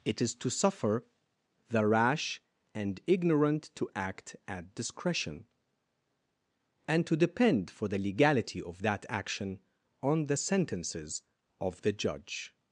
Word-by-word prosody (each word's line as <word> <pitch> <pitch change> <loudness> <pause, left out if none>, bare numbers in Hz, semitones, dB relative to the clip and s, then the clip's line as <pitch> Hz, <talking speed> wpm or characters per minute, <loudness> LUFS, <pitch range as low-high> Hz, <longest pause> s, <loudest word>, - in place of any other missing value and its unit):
It 110 +2 -1
is 120 -1 +1
to 130 - -3
suffer 125 - +1 0.6
the 110 -2 +3
rash 115 +8 +3 0.3
and 100 -3 -4
ignorant 155 -4 +4
to - - -4
act 95 -1 -6
at 95 -1 -10
discretion, 120 - -3 1.4
and 160 +2 +3
to 165 - +2
depend 175 - +4
for 105 - -4
the 100 0 -2
legality 100 -1 +3
of 85 +2 -12
that 105 -2 0
action 95 0 -4 0.4
on 155 +3 +2
the 145 0 +1
sentences 90 - -1 0.4
of 90 -1 -4
the 105 - +3
Judge. 105 - -5
115 Hz, 125 wpm, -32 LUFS, 100-155 Hz, 1.4 s, ignorant